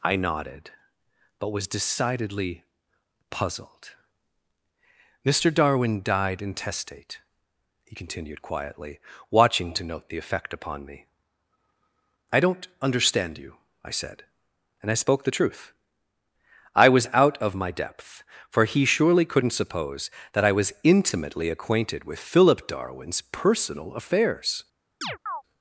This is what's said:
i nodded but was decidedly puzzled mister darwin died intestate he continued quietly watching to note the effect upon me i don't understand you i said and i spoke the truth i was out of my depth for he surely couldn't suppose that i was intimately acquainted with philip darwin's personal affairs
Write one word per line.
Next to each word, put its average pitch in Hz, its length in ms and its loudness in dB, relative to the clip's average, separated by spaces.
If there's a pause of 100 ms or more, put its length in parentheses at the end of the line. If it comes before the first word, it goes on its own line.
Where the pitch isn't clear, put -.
i 92 120 0
nodded 78 560 -6 (680)
but 104 140 -6
was 101 160 -4
decidedly 101 960 -4 (680)
puzzled - 640 -8 (1300)
mister 143 280 2
darwin 131 500 2
died 95 400 0
intestate - 800 -10 (640)
he - 100 -20
continued 80 480 -12
quietly 73 580 -10 (300)
watching 92 440 4
to 90 100 -6
note 82 240 -10
the 82 100 -8
effect - 360 -6
upon 73 320 -10
me 69 200 -20 (1300)
i 127 80 4
don't 180 260 0 (140)
understand 110 580 -2
you 69 200 -18 (240)
i - 80 -16
said - 340 -10 (580)
and 104 80 -4
i 113 120 -2
spoke - 220 0
the 135 100 -2
truth - 380 -4 (1040)
i 120 120 10
was 127 240 6
out 143 260 6
of 101 180 -2
my 90 160 -4
depth - 500 -10 (280)
for 110 160 4
he 139 180 2
surely 170 400 4
couldn't 123 340 0
suppose 73 520 -6 (220)
that 104 120 2
i 101 80 6
was 101 200 0 (120)
intimately 87 640 2
acquainted 107 560 -4
with - 160 -12
philip 165 480 4
darwin's 65 540 -10
personal 85 720 -4
affairs 175 680 -4 (1000)